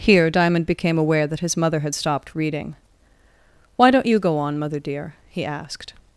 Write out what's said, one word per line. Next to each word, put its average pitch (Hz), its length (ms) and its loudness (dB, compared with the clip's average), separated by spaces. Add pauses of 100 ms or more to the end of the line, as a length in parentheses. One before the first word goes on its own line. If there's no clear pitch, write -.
Here 170 300 4
Diamond 170 340 2
became 165 320 -2
aware 156 300 2
that 156 140 -8
his 170 140 -4
mother 165 260 0
had 147 140 -4
stopped 143 400 -6
reading. 156 440 -6 (960)
"Why 254 160 6
don't 262 160 2
you 220 140 4
go 165 180 0
on, 147 180 -2
mother 151 220 -6
dear?" 147 380 -10 (120)
he - 160 -8
asked. 147 500 -12 (220)